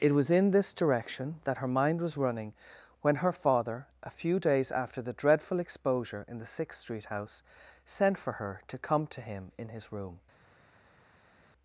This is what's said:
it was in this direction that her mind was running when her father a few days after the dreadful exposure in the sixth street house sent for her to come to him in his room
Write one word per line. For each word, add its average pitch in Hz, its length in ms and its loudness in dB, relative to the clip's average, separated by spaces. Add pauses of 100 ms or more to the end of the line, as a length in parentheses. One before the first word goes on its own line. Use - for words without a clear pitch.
it 143 140 4
was 143 160 4
in 190 180 6
this 196 240 4
direction 139 680 0
that 131 160 -2
her 131 80 -2
mind 143 340 2
was 160 160 -4
running 117 360 -2 (480)
when 147 160 4
her 180 140 2
father 120 540 2 (160)
a - 80 -14
few 175 300 0
days 139 320 2
after 127 280 -4
the 117 140 -6
dreadful 156 460 4
exposure 127 680 -2
in 120 120 -10
the 110 60 -10
sixth - 360 -8
street 110 240 -8
house 104 380 -8 (420)
sent 196 320 0
for - 160 -6
her 101 340 -8
to 131 120 -10
come 151 280 0
to - 140 -12
him 98 380 -10
in 113 100 -10
his 113 220 -14
room 95 300 -10 (1400)